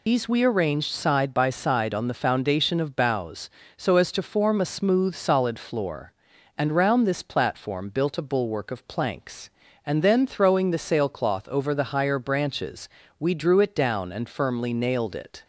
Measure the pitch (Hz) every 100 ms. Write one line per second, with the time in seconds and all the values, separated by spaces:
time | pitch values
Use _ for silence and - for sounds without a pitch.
0 | 220 233 - 240 247 202 160 147 147 -
1 | 165 139 139 127 131 - 156 123 110 104
2 | 120 120 135 131 131 147 - 170 156 135
3 | 123 107 85 - - - - - - 180
4 | 180 - - 208 208 214 180 - 196 185
5 | 190 175 - 143 123 113 - 117 95 73
6 | 71 _ _ _ _ - 151 156 190 240
7 | 214 175 - 151 120 - - 92 98 117
8 | 143 - 139 135 120 107 101 123 - -
9 | 131 87 - - - _ _ _ - 151
10 | 185 240 262 - 196 190 185 165 - 156
11 | 143 - 117 95 - 139 135 143 135 139
12 | 139 139 123 139 147 - 80 - - -
13 | - _ 165 170 160 185 202 - 127 107
14 | 90 95 117 - 135 120 120 120 123 127
15 | 110 90 - -